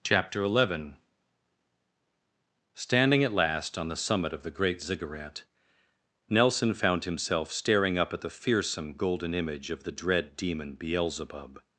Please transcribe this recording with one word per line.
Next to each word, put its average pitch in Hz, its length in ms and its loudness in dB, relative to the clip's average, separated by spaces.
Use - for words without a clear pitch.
CHAPTER 101 380 0
eleven 95 560 0
Standing 135 500 4
at 113 120 0
last 80 420 0
on 82 120 -2
the 82 60 -4
summit 87 380 0
of - 80 -8
the 85 80 -6
great 90 320 -2
Ziggurat, 76 640 -8
Nelson 117 420 4
found 90 320 2
himself 82 480 -2
staring 98 460 2
up 87 160 0
at 85 80 -8
the 82 80 -6
fearsome 87 640 -2
golden 87 400 -2
image 78 360 -4
of 80 140 -8
the 85 80 -6
dread 85 460 -2
demon 78 340 -4
Beelzebub. 78 880 -4